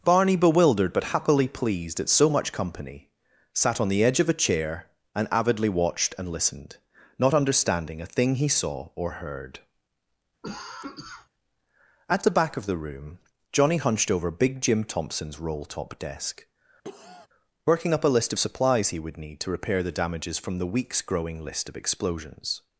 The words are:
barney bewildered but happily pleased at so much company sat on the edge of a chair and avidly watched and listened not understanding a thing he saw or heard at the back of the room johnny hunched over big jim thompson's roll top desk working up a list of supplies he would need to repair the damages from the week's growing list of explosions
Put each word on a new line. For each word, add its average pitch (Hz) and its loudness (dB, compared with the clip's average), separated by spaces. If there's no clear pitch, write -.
barney 190 6
bewildered 156 6
but - 0
happily 143 4
pleased 90 -2
at - -2
so - 6
much 143 0
company 78 -8
sat - 2
on 107 2
the 98 4
edge 131 4
of 160 4
a 165 2
chair 82 -2
and 104 -2
avidly 110 2
watched 87 0
and 92 -6
listened 78 -4
not 135 4
understanding 87 0
a 90 -10
thing 127 0
he 139 0
saw 73 -4
or 85 -4
heard 67 -10
at 190 0
the 208 4
back 170 2
of 101 -6
the 95 -2
room 76 -10
johnny 151 4
hunched - 0
over 85 0
big 131 0
jim 110 2
thompson's 76 -6
roll 78 -6
top - -10
desk - -10
working 165 2
up 147 0
a 143 4
list 113 2
of - -2
supplies 127 0
he 82 -4
would 78 -10
need 76 -12
to 92 -4
repair 92 -2
the 87 -2
damages 85 -4
from 92 -6
the 90 -2
week's 117 -4
growing 82 -4
list - -8
of - -18
explosions - -6